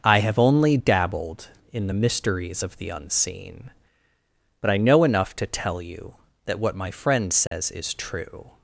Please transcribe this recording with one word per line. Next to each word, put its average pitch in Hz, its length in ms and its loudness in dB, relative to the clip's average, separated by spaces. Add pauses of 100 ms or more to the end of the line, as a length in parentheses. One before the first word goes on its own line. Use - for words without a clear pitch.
I 104 180 6
have 110 180 0
only 147 380 6
dabbled 87 720 0 (240)
in 104 140 -4
the 95 60 -2
mysteries 95 720 -2
of 92 180 -8
the 90 100 -8
unseen, - 800 -6 (880)
but 107 100 0
I 101 80 2
know 135 280 6
enough 101 320 0
to 101 100 -2
tell 90 340 -6
you 87 340 -14 (320)
that 98 120 -4
what 107 160 0
my 92 160 -6
friend 120 400 0
says - 400 -2
is - 220 -8
true." - 580 -10 (120)